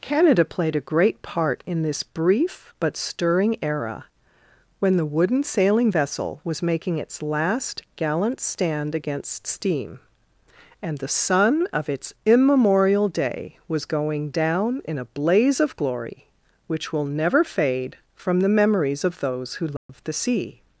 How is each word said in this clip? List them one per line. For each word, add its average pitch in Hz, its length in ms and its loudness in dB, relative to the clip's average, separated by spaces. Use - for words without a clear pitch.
Canada 285 420 4
played 160 320 -2
a 147 60 0
great 185 400 2
part 156 460 -2
in 170 160 -2
this 151 180 -4
brief 196 800 0
but 156 180 -2
stirring 185 640 0
era, 139 460 -4
when 190 180 4
the 165 80 2
wooden 180 380 0
sailing 214 480 2
vessel 143 520 -2
was 165 200 -4
making 170 340 -2
its - 240 -8
last 156 640 -4
gallant 170 440 -2
stand 151 560 -4
against 143 500 -6
steam, 117 540 -4
and 160 160 -4
the 135 100 -6
sun 220 640 2
of 151 160 -4
its - 280 -8
immemorial 208 840 4
day - 480 -4
was 160 180 -2
going 151 460 -2
down 180 540 0
in 160 120 -4
a 127 80 -6
blaze 196 540 2
of 302 180 0
glory 123 480 -6
which - 260 -6
will 151 140 -2
never 160 380 2
fade 131 540 -2
from 180 240 0
the 190 100 4
memories 208 540 2
of 175 160 -2
those 127 360 -4
who 165 120 -4
love - 380 -12
the 160 80 -6
sea. 156 480 -4